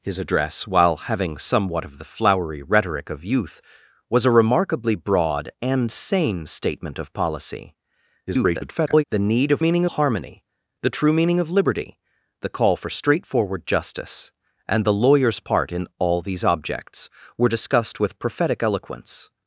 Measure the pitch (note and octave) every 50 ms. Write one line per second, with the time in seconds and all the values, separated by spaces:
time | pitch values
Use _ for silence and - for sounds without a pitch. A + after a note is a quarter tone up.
0 | _ G2+ F2+ F2+ F2 D#2 F#2 D#2 D2+ D#2 - - - G#2+ F#2 F2+ F2 F2 D#2+ D2+
1 | - - A#2 F#2 F#2+ E2 D#2 D2+ - - C3 A2 G2+ F#2 E2 E2 D2+ D2+ C#2+ D2+
2 | - - - - A2+ G2+ G2 F#2+ F2 D#2 D#2 D2 C#2+ D2+ G#2 G#2+ G#2 F#2 D#2 C#2+
3 | C#2+ - D#2 C#2+ D#2+ G2 B2 C3 F#2 D#2+ - - _ _ - - _ _ _ _
4 | _ _ A2+ B2+ A2+ B2+ A#2 A#2 A2 A2 B2 D#3 G3 - E3 C3 A2+ A#2 A2 F2
5 | _ G#2 G2 F2+ E2 D#2+ D2+ D2 D2 - _ _ - C3 C3+ C3 B2 A2+ - -
6 | - - G3+ F#3+ E3+ A#2+ G2 F2 E2 - - - - F#2+ D#2 - - D#2 C#2+ -
7 | D#2 - _ - F2+ E2 D#2 D2+ - - - G1+ G1+ E2 _ _ _ _ _ _
8 | _ _ _ _ _ - F2+ C3 A2 F2+ E2+ - - - - - D#3+ - - D#3
9 | D3 _ A2 G2+ G2+ G#2 A2+ A#2+ C3+ C#3+ C#3+ A#2 D#3+ E3 E3+ F3 F3 F3 - -
10 | D3+ C#3 A#2 F2+ C2+ B1 - - _ _ _ _ _ _ _ _ - A#2 - -
11 | D3+ D3+ D#3 D#3+ E3 F3 F3 F3 E3+ D#3 F3 G3 F3+ C#3 F#2 E2 - - _ _
12 | _ _ _ _ _ _ _ _ - G2 - - A#2+ G2+ F2+ - - F#2 - -
13 | - D3 C#3+ F#3 - - - B2+ G#2 F#2 F#2+ F2 - - G2+ E2+ - - - -
14 | - - - - - - _ _ _ _ _ _ _ - G2 A2 G2+ G#2+ G#2 G2+
15 | A#2 C3 D3 C#3+ C3 A#2 G#2+ - _ - A#2 F2+ C#2 - F2 F2+ F2+ - _ _
16 | F#2 F2 F2 F2 E2+ G2+ F#2 F2+ A2+ G2+ F2 D#2+ D2+ - C#2 - - - - -
17 | - - _ - - - _ - A#2+ A#2 A2 A2+ - - - A#2+ A2+ - - -
18 | G#2+ F#2+ - _ - A#2 - - F3 D3 B2 - A#2 A2 G2+ F#2 - - C2 A#1+
19 | - - - - - _ _ _ _